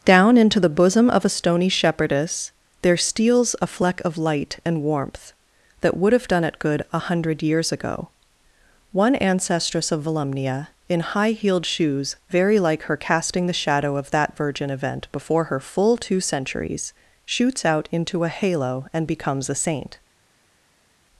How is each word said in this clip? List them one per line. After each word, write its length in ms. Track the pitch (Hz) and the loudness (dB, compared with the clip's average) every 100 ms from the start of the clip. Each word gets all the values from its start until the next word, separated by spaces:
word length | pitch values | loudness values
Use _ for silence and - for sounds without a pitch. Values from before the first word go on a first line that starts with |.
Down 320 | - 185 208 | 6 6 8
into 240 | 240 220 208 | 8 6 4
the 100 | 170 | 2
bosom 420 | 151 180 220 240 | 4 4 6 4
of 140 | 196 | 4
a 40 | 196 | 0
stony 400 | - 175 175 185 | 0 0 2 0
shepherdess 800 | - 165 - 156 143 165 - - _ _ _ | 2 0 0 0 0 -2 -6 -10 _ _ _
there 160 | 180 175 | 2 2
steals 580 | - - 220 247 233 - | 0 0 4 4 2 -2
a 60 | 175 | -6
fleck 340 | - 180 185 | -2 -2 0
of 140 | - 160 | -6 -2
light 400 | 160 151 - - | -2 -2 -4 -6
and 160 | 170 165 | -4 -2
warmth 520 | 147 147 131 - - _ _ _ _ _ | 0 -2 -4 -10 -20 _ _ _ _ _
that 140 | - | -2
would 160 | - 196 | 2 2
have 160 | 247 - | 2 2
done 160 | 180 | 0
it 140 | 160 - | 0 -2
good 260 | 156 147 - | -2 -2 -4
a 60 | |
hundred 480 | 165 - 170 160 156 | -6 -2 -2 -2 -2
years 300 | 156 160 165 | 0 0 -2
ago. 340 | 143 - - - _ _ _ _ _ _ _ _ | -4 -6 -8 -10 _ _ _ _ _ _ _ _
One 220 | 185 220 | 2 2
ancestress 760 | 277 190 185 - 170 - 170 - | 2 2 0 0 -2 0 -4 -2
of 120 | 160 | -2
Volumnia, 680 | 151 156 139 135 135 131 156 _ _ | -2 -4 -4 -4 -4 -4 -8 _ _
in 140 | 175 | -2
high 300 | 160 208 214 | -2 0 0
heeled 340 | 214 202 180 | 0 0 0
shoes, 500 | 165 - 156 139 139 - _ | -2 0 0 0 -6 -10 _
very 320 | 180 190 214 | 2 4 4
like 220 | 170 156 | 2 0
her 120 | - | -2
casting 520 | 147 - 165 - 185 180 | -6 0 0 0 -2 -2
the 60 | |
shadow 440 | 175 - 143 143 139 | -2 0 0 0 -4
of 140 | 139 | -2
that 260 | 156 151 - | 0 0 -2
virgin 320 | 147 139 139 | -6 -4 -6
event 400 | 135 135 127 - | -4 -4 -6 -8
before 340 | 143 - 160 | -12 -2 0
her 140 | 156 135 | 0 -4
full 380 | - - 208 240 | -4 0 2 2
two 240 | - 185 | 0 -2
centuries 720 | - 143 131 - - 160 - _ _ _ | 0 -4 -4 -6 -6 -6 -10 _ _ _
shoots 400 | - - 247 262 | -10 0 0 0
out 240 | 165 156 - | 0 0 -2
into 320 | 170 165 175 | -4 -4 -4
a 60 | 165 | -4
halo 560 | - 196 170 127 127 135 | -2 -2 0 -2 -4 -6
and 120 | 165 | -6
becomes 440 | 160 160 - 135 131 | -4 -4 -4 -4 -4
a 60 | |
saint. 440 | 139 - 147 - - _ _ _ _ _ _ _ _ _ _ _ | -4 -2 -4 -8 -18 _ _ _ _ _ _ _ _ _ _ _